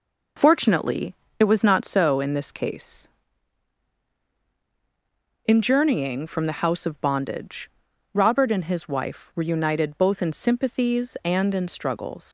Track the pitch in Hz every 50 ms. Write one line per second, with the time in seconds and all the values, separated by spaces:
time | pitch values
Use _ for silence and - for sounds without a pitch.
0 | _ _ _ _ _ _ _ - - 302 330 - - 226 185 156 - - - -
1 | 143 180 - _ _ _ _ _ 220 196 220 196 - 208 190 - - - - 196
2 | 175 151 139 135 139 143 143 143 143 - - - 135 - - - - - - -
3 | - _ _ _ _ _ _ _ _ _ _ _ _ _ _ _ _ _ _ _
4 | _ _ _ _ _ _ _ _ _ _ _ _ _ _ _ _ _ _ _ _
5 | _ _ _ _ _ _ _ _ _ - 220 226 214 - 262 277 311 311 240 156
6 | 135 135 123 131 156 160 - 165 160 156 156 - - 165 175 - - 170 151 _
7 | - 143 139 135 135 - - - - - - - - _ _ _ _ _ _ _
8 | _ _ _ 196 196 214 240 277 269 220 220 190 160 160 185 170 - - 143 131
9 | - - - - - _ _ 170 165 165 165 160 160 156 156 156 156 147 147 _
10 | 185 190 202 - 180 165 151 - - 240 240 240 - 247 _ - 247 240 240 240
11 | 247 - - - - 175 180 185 196 202 196 190 180 175 - - - 135 127 -
12 | 101 - - 175 - -